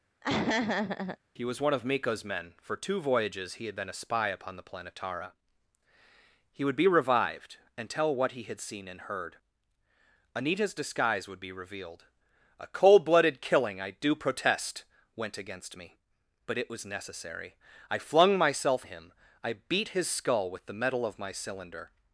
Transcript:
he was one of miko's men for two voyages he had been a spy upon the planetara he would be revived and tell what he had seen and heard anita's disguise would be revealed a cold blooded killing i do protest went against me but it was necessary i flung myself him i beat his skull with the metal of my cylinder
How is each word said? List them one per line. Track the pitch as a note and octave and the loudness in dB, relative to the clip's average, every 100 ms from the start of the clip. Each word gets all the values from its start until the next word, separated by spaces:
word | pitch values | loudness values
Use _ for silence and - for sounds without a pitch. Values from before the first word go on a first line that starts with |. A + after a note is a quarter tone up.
| _ _ - C#4+ - A3 A3 G3 G3+ G3 F#3 - _ - | _ _ -2 0 2 2 0 0 -2 -4 -8 -10 _ -6
he | |
was | A#2+ A#2+ | -4 0
one | D3 | 0
of | C3+ | 2
miko's | A#2+ C3+ B2+ G#2+ | 0 0 0 -4
men | G2+ F#2 E2+ _ | -4 -6 -6 _
for | - G#2 | -8 -6
two | - G3 | -4 -4
voyages | C#3+ B2 G#2 F#2+ F2+ - | 2 2 2 -4 -10 -8
he | A2+ | -8
had | |
been | G2 F#2+ | -6 -8
a | - | -10
spy | - A2+ G#2 | -4 0 0
upon | F#2 - F#2 | -2 -10 -14
the | |
planetara | - F#2 F2 - F#2+ F2 F#2 _ _ _ _ _ _ _ _ _ _ _ _ | -14 -14 -14 -10 -8 -6 -10 _ _ _ _ _ _ _ _ _ _ _ _
he | - | -4
would | C#3 C3 | -2 4
be | F#3+ | 6
revived | E3+ B2+ A#2+ F#2 D#2+ - - _ - | 6 6 4 2 -2 -16 -20 _ -12
and | G#2+ | -8
tell | D#3 D#3 | 0 0
what | B2+ B2+ | 2 -2
he | C3 | -2
had | G#2+ G#2 | -10 -10
seen | - G#2+ F#2 | -10 -10 -12
and | F2+ | -14
heard | - G2 E2+ - _ _ _ _ _ _ _ _ _ | -10 -8 -8 -14 _ _ _ _ _ _ _ _ _
anita's | A#2+ C#3 F#3+ G3+ | -4 -2 0 -2
disguise | - C#3 - A#2+ G#2 F#2+ | -2 -6 0 2 0 -4
would | F#2+ | -12
be | F#2 | -12
revealed | F#2 F2+ G2 E2+ E2+ _ _ _ _ _ _ | -12 -12 -10 -12 -14 _ _ _ _ _ _
a | F2 | -14
cold | - F#3+ G3+ | 6 10 10
blooded | D3+ E3+ E3 C3+ | 10 6 6 2
killing | - D#3 A#2 F#2+ | 2 4 4 -4
i | G2 | -10
do | G2 D3 | -2 0
protest | D3+ C#3 B2+ C3 G#2 - - - _ _ | 2 0 2 2 2 -2 -10 -18 _ _
went | - G#2+ G#2 | -8 -8 -8
against | G2+ F#2 - | -12 -14 -14
me | F#2 E2+ _ _ _ _ _ - | -16 -18 _ _ _ _ _ -6
but | A#2 | -4
it | B2 | -4
was | A#2 | -8
necessary | G2+ G2 - - E2+ F2+ F2+ _ - - - | -8 -8 -8 -12 -12 -12 -12 _ -20 -20 -6
i | G#2+ | -6
flung | - D3+ F#3 F#3+ | 2 6 6 6
myself | D3+ C3+ D3 C3 | 2 2 0 0
him | - E2+ E2+ _ _ _ | -4 -16 -18 _ _ _
i | A#2 | -8
beat | A2+ _ F3+ G#3+ F#3 | -8 _ -2 0 -2
his | E3 | -2
skull | - - A#2 F#2 | -2 0 0 0
with | F#2 - | -6 -10
the | G#2 | -4
metal | B2+ B2+ A#2 | -2 0 -4
of | F#2+ | -4
my | G2 | -10
cylinder | - - G2 F2+ E2 E2+ _ _ | -8 -10 -10 -12 -14 -16 _ _